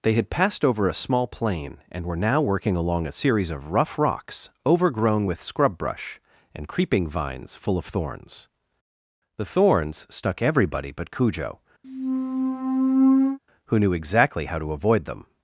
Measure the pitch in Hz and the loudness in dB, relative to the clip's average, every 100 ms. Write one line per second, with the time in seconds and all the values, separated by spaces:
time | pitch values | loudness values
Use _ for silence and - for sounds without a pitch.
0 | 113 110 104 - 196 - 139 107 98 - | 2 2 0 0 0 2 0 2 0 0
1 | - 127 123 - 113 85 71 - _ 90 | -2 -2 -2 -4 -2 -2 -6 -14 _ -8
2 | 85 85 104 139 123 98 110 87 85 85 | -6 -2 0 0 0 0 0 0 0 -2
3 | 80 - 143 110 85 76 73 101 151 - | -2 0 2 2 0 -4 -2 0 0 0
4 | 147 - - - - _ 135 170 175 110 | 0 -2 -8 -10 -10 _ 0 2 2 2
5 | 110 107 98 85 - - 139 87 65 - | 2 2 0 -4 -6 0 0 0 -6 -6
6 | - - _ _ _ - 73 - 185 107 | -14 -16 _ _ _ -14 -6 -4 0 0
7 | 82 80 71 65 55 - - 92 - 98 | 0 -4 -6 -8 -12 -8 -2 -2 -2 -4
8 | 76 50 50 - - _ _ _ _ _ | -4 -8 -14 -18 -18 _ _ _ _ _
9 | _ _ _ - 107 175 202 101 78 - | _ _ _ -10 -2 4 4 4 0 -8
10 | - - 98 90 123 151 90 69 69 67 | -10 -4 -4 0 0 2 2 -2 -8 -10
11 | 85 - 120 82 60 - _ _ - - | -10 -2 -2 0 -8 -10 _ _ -16 -8
12 | - 262 262 262 262 262 262 262 262 262 | -4 -4 -4 -2 -2 -2 -2 0 2 6
13 | 262 269 269 269 _ _ _ 110 101 87 | 6 6 4 0 _ _ _ 2 4 2
14 | 80 107 131 85 71 82 78 76 107 110 | 2 4 4 2 -4 -4 -4 -2 2 2
15 | 71 53 - _ | 0 -12 -14 _